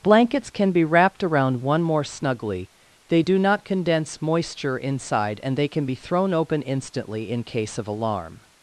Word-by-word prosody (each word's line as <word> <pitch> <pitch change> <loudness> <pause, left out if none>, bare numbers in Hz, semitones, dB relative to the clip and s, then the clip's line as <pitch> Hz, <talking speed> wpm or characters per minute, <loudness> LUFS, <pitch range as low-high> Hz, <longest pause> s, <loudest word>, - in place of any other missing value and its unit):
Blankets 235 +6 +5
can 200 -2 +1
be 175 -2 +4
wrapped 175 +5 +4
around 135 -8 +2
one 150 +5 +2
more 155 -2 +1
snugly, 115 - -5 0.4
they 165 -1 +5
do 185 +4 +3
not 200 +2 +3
condense 170 -5 -1
moisture 155 -4 -1
inside, 115 -5 -3
and 130 0 -2
they 145 0 +2
can 150 0 -3
be 130 -1 -3
thrown 180 +8 0
open 160 -2 0
instantly 125 -5 -6
in 120 0 -3
case 110 -2 -5
of 120 - -5
alarm. 105 -5 -5
145 Hz, 175 wpm, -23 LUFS, 120-170 Hz, 0.4 s, Blankets